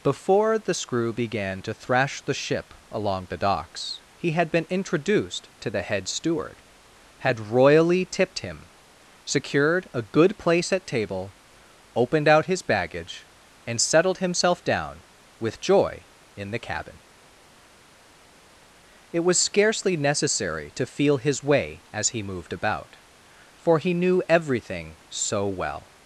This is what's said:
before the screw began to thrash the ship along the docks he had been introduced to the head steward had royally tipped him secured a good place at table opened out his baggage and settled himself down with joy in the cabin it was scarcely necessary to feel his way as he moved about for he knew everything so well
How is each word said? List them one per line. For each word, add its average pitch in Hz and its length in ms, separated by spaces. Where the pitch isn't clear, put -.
before 208 540
the 214 160
screw 117 400
began 104 480
to 110 140
thrash 131 480
the 143 100
ship - 400
along 98 360
the 90 100
docks 85 640
he 175 160
had 165 180
been 165 180
introduced 180 840
to - 100
the 104 140
head 98 240
steward - 540
had 131 220
royally 147 680
tipped - 340
him 76 300
secured 147 680
a 123 80
good 160 360
place 175 340
at 190 160
table 101 460
opened 147 320
out 156 200
his 185 160
baggage 87 640
and 117 160
settled 175 380
himself 180 440
down 82 400
with 110 200
joy 98 460
in 101 140
the 113 100
cabin - 400
it 170 80
was 175 180
scarcely 202 580
necessary 107 760
to 127 140
feel 143 320
his 131 240
way 107 400
as 107 180
he 110 120
moved 95 320
about 92 440
for 165 240
he 180 160
knew 180 340
everything 107 680
so 101 400
well 82 440